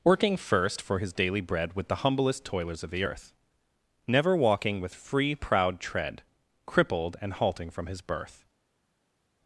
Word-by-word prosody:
Working 190 +3 +6
first 180 - +1
for 100 - -1
his 95 -3 -5
daily 95 +3 +1
bread 85 -1 -3
With 95 - -4
the - - -2
humblest 135 0 +2
toilers 85 - -5
of - - -8
the - - -2
earth; - - -4 0.7
Never 145 +10 +5
walking 105 - +3
with 90 0 -8
free, 140 +1 0
proud 90 - +1
tread - - -4 0.4
Crippled 85 +1 +1
and 100 -2 -6
halting 85 -1 -1
from 85 0 -8
his 95 -1 -8
birth. 90 - -8
100 Hz, 160 wpm, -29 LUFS, 90-135 Hz, 0.7 s, Working